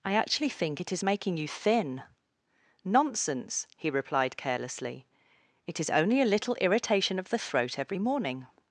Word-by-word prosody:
I 195 Hz, -, -1 dB
actually 275 Hz, +7 st, +2 dB
think 165 Hz, -, -3 dB
it 180 Hz, +1 st, -6 dB
is 185 Hz, -, -2 dB
making 195 Hz, -2 st, 0 dB
you 150 Hz, -1 st, -4 dB
thin." 210 Hz, -, 0 dB, 0.8 s
"Nonsense!" 220 Hz, -, +1 dB
he 155 Hz, -, -2 dB
replied 135 Hz, -1 st, 0 dB
carelessly; 125 Hz, -, -5 dB, 0.6 s
"it -, -, -6 dB
is 160 Hz, -, -1 dB
only 230 Hz, -, +4 dB
a -, -, +6 dB
little 220 Hz, +3 st, +2 dB
irritation 195 Hz, -1 st, +3 dB
of 185 Hz, -, -6 dB
the 235 Hz, -, +1 dB
throat 125 Hz, -, -1 dB
every 185 Hz, +8 st, -3 dB
morning. 205 Hz, -, -2 dB
185 Hz, 160 wpm, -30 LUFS, 135-220 Hz, 0.8 s, a